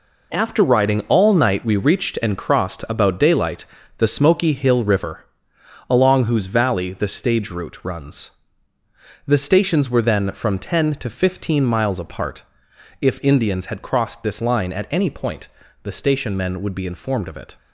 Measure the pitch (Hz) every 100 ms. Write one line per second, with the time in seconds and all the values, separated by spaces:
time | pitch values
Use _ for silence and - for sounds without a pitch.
0 | _ _ _ 175 214 - 156 113 104 104
1 | - 143 208 190 113 95 117 101 120 190
2 | - - 110 98 - 135 95 - - 110
3 | 101 90 151 151 82 82 - - - -
4 | 110 - 143 170 165 131 127 123 101 95
5 | 80 80 _ _ _ _ - - _ 127
6 | 131 135 117 117 92 113 127 101 92 98
7 | 101 - 127 117 101 87 80 - 95 85
8 | 71 - - _ _ _ _ _ _ _
9 | - - - 139 - 190 196 156 123 120
10 | 113 104 98 - 110 95 - 170 156 143
11 | 120 - 185 185 - 147 131 113 107 90
12 | 82 - 76 - _ _ _ _ - _
13 | 135 - 139 139 110 92 - 104 - 127
14 | 113 - 107 - 117 120 92 85 107 165
15 | 190 - 123 80 - _ - _ 104 -
16 | 139 135 117 95 92 92 101 92 92 90
17 | - 127 90 73 - - _